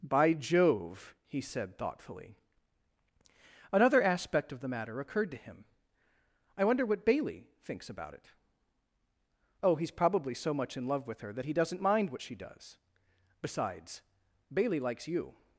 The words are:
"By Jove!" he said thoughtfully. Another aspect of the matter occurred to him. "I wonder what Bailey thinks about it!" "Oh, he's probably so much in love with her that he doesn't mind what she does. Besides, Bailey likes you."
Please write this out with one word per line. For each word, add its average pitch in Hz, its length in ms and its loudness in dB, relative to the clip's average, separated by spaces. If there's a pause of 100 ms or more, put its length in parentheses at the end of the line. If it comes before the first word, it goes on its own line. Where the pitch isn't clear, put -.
"By 147 300 4
Jove!" 127 800 2 (100)
he 139 160 -6
said 98 360 -8
thoughtfully. 92 600 -10 (1300)
Another 233 300 6
aspect 180 500 0
of 131 80 -10
the 135 80 -6
matter 113 320 -6
occurred 185 320 -4
to 127 60 -10
him. 95 280 -18 (920)
"I 196 80 2
wonder 254 200 2
what 208 200 -2
Bailey 226 440 0 (120)
thinks - 280 -10
about 80 260 -10
it!" - 180 -20 (1300)
"Oh, 180 140 6
he's 156 140 -4
probably 170 440 0
so 151 200 -2
much 135 220 -4
in 127 100 -6
love 135 200 -2
with 113 140 -8
her 104 120 -10
that 127 140 -6
he 151 80 -6
doesn't 165 280 0
mind 196 300 2
what 123 120 -10
she - 140 -10
does. - 420 -16 (640)
Besides, 90 640 -6 (500)
Bailey 190 260 2
likes 123 280 -4
you." 156 280 -4 (240)